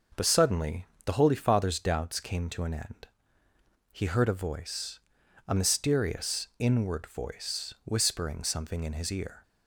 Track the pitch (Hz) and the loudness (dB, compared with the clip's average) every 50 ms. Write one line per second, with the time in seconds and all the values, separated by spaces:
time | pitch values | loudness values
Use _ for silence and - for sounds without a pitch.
0 | _ _ - - 92 - - - 165 143 90 85 80 76 82 85 - _ _ _ | _ _ -6 -2 2 4 6 6 6 6 4 0 0 -2 -4 -6 -10 _ _ _
1 | - - 98 131 147 151 139 - - - 110 104 92 95 85 - _ 92 82 78 | -6 -4 4 4 6 6 6 4 4 4 4 4 4 2 -2 0 _ 0 0 0
2 | 80 80 - - - - - 87 85 85 - - 85 82 80 76 80 - - _ | -2 -4 -6 -8 -6 -4 -4 -2 -2 -4 -4 -4 -4 -4 -4 -6 -8 -10 -14 _
3 | - _ _ _ _ _ _ _ _ _ _ _ _ _ _ _ _ _ _ - | -20 _ _ _ _ _ _ _ _ _ _ _ _ _ _ _ _ _ _ -4
4 | 101 82 82 120 120 110 98 95 92 82 73 80 80 - - - - - - - | -2 0 2 2 2 2 2 -2 -4 -4 -4 -6 -8 -10 -8 -8 -8 -10 -12 -16
5 | _ _ _ _ _ _ _ - _ - 98 95 92 - - - - 143 143 139 | _ _ _ _ _ _ _ -20 _ 0 0 2 4 2 0 2 2 2 2 2
6 | 110 80 - - - - - - - _ _ _ 120 120 123 120 107 92 85 78 | 2 0 -2 -4 -6 -4 -4 -6 -6 _ _ _ 2 4 4 4 2 0 -2 -4
7 | - - - - 62 - - - - - - - - - - _ _ - 110 113 | -6 -10 -8 -8 -8 -8 -10 -10 -8 -8 -6 -6 -8 -10 -14 _ _ -4 -2 0
8 | - - - - 95 76 80 82 82 - - 80 80 - 87 85 82 78 76 80 | 0 0 0 -2 -4 -4 -4 -4 -4 -4 -4 -4 -4 -4 -4 -4 -4 -4 -4 -4
9 | 85 - 98 95 87 - - - _ _ _ _ _ | -4 -4 -4 -4 -6 -8 -12 -16 _ _ _ _ _